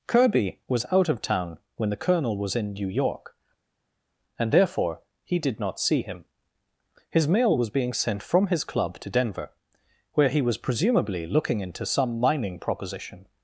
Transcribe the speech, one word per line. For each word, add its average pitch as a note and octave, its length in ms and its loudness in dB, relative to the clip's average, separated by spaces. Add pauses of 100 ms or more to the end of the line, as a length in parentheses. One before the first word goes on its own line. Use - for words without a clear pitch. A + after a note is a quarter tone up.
Kirby F#3+ 600 2
was B2 240 0
out F#3 180 2
of B2+ 120 -2
town F2+ 360 -4 (200)
when A2 120 0
the G#2 60 0
colonel C#3+ 420 0
was G2 180 -4
in G#2 180 -2
New G2 140 -4
York, A#2 480 -4 (1040)
and A2+ 140 0
therefore G#2 500 2 (220)
he F3 140 -2
did C3 220 -2
not G2+ 200 -4
see C#3 220 0
him. F#2 240 -10 (840)
His D#3+ 180 2
mail G3 300 4
was A#2+ 140 0
being B2+ 220 0
sent G#2 300 -4
from F#3+ 240 2
his E3 180 -2
club F#2 360 -2
to G#2 100 -8
Denver, G#2+ 400 -2 (640)
where C#3+ 140 6
he D3 140 2
was A#2+ 160 2
presumably A2+ 680 0
looking A2 340 0
into F#2 240 -6
some A#2+ 360 0
mining A#2+ 380 0
proposition. F#2+ 680 -6 (180)